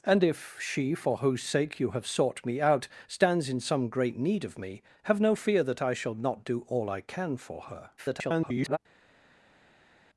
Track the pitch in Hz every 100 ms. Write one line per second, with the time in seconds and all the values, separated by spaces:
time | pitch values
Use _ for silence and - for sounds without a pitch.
0 | - 196 175 - - - - - 135 165
1 | 143 113 135 123 - 147 151 - 123 123
2 | - - 131 - 123 127 151 139 - -
3 | - - 180 175 135 127 - 143 120 127
4 | 123 110 147 208 117 - 95 98 _ _
5 | - 202 214 214 - 202 131 123 131 120
6 | 127 110 127 110 - 120 - 123 104 98
7 | - - 180 127 - 76 - 87 - -
8 | - 127 - 165 160 123 131 151 _ _
9 | _ _ _ _ _ _ _ _ _ _
10 | _